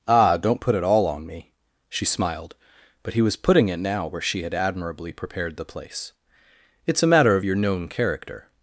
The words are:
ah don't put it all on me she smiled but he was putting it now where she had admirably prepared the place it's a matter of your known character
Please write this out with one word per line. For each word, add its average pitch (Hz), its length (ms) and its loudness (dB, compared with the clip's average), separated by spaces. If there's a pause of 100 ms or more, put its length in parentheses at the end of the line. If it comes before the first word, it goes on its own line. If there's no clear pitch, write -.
ah 110 300 6
don't 104 240 0
put 113 140 0
it 90 80 -2
all 101 240 4
on 76 180 -6
me 85 260 -16 (380)
she - 160 -6
smiled 80 500 -4 (480)
but - 100 -10
he 113 80 2
was 110 140 2
putting 160 340 4
it 87 80 -4
now 95 300 -2
where 82 140 -8
she 92 220 -6
had 82 100 -6
admirably 85 580 -4
prepared 82 460 -8
the 80 80 -10
place - 480 -14 (720)
it's 165 180 0
a 165 40 4
matter 147 280 6
of 95 100 -2
your 95 120 0
known 95 340 -2
character 78 600 -6 (140)